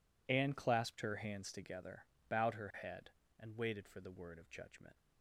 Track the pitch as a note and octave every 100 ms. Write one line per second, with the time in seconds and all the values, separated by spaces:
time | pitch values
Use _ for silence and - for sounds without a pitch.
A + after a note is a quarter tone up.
0 | _ _ - C3 C#3 C#3+ - A#2 A#2 -
1 | A2 G2+ G#2+ G2+ F#2+ - F#2 F#2 F2+ G2
2 | - _ _ A2 A2+ G#2+ G2+ - F2+ F2+
3 | - _ _ - A2+ G#2+ A2+ G2+ G2 G2+
4 | F#2 F#2 F2 E2+ - - - - G1+ -
5 | _ _